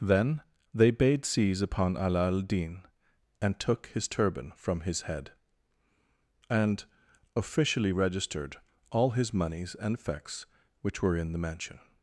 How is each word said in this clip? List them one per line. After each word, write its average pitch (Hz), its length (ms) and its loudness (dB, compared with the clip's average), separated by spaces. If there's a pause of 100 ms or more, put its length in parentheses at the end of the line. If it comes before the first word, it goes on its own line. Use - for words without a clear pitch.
Then, 107 400 2 (320)
they 113 180 8
bade 139 340 2
seize 98 360 2
upon 92 360 0
Ala 90 300 2
al 95 140 0
Din 92 460 -4 (540)
and 101 180 0
took - 280 -2
his - 200 -4
turban 87 480 -2
from 87 260 -4
his 85 220 -4
head, - 300 -8 (1160)
and 107 360 0 (500)
officially 117 560 0
registered 92 680 -2 (340)
all 120 200 2
his 113 220 -2
monies 87 420 -2
and 107 200 -4
effects - 500 -8 (360)
which - 220 -4
were 90 140 2
in 82 160 -2
the 85 60 -4
mansion. 82 420 -8 (220)